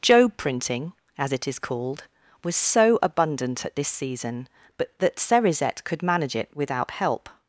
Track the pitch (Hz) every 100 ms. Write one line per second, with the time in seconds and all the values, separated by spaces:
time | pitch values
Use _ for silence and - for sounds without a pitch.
0 | - 240 247 - 147 127 - 123 160 _
1 | _ - 139 135 - 123 - 120 127 143
2 | - _ _ _ 170 170 - 240 220 233
3 | 185 - 160 143 127 123 - - 143 -
4 | 131 123 117 120 131 _ _ - 127 _
5 | 185 - - 233 214 151 131 - - 160
6 | 175 175 139 113 - 143 143 127 - -
7 | 180 120 - -